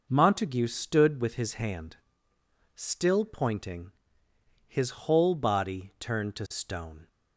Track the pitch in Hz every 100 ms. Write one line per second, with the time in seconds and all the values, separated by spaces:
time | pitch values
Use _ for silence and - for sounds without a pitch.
0 | _ 131 175 202 180 123 117 - - 160
1 | 151 143 117 - 110 - 110 90 80 -
2 | _ _ _ _ _ _ _ - - -
3 | 175 196 214 - 127 104 - 87 90 _
4 | _ _ _ _ _ _ _ - 127 -
5 | - 160 180 165 120 101 95 95 92 _
6 | - 113 104 - 101 - - 87 82 78
7 | 82 _ _